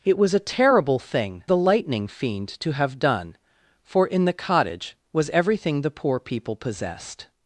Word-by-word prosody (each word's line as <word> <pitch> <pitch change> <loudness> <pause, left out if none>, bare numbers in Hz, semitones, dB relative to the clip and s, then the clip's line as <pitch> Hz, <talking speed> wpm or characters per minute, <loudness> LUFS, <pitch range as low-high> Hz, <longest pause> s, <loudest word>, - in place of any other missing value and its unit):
It 190 -1 +3
was 200 -1 +3
a 200 - +5
terrible 235 - +4
thing 95 -7 -4
the 185 - +4
Lightning 180 - +2
Fiend 100 -3 -6
to 160 - -2
have 140 -2 -2
done, 90 - 0 0.4
for 190 0 +2
in 185 -1 +1
the 180 - +2
cottage 160 - -1 0.2
was 155 -2 +1
everything 175 -4 +1
the 155 +2 -1
poor 135 -3 -2
people 115 -3 -7
possessed. 110 -6 -9
150 Hz, 170 wpm, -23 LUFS, 120-185 Hz, 0.4 s, a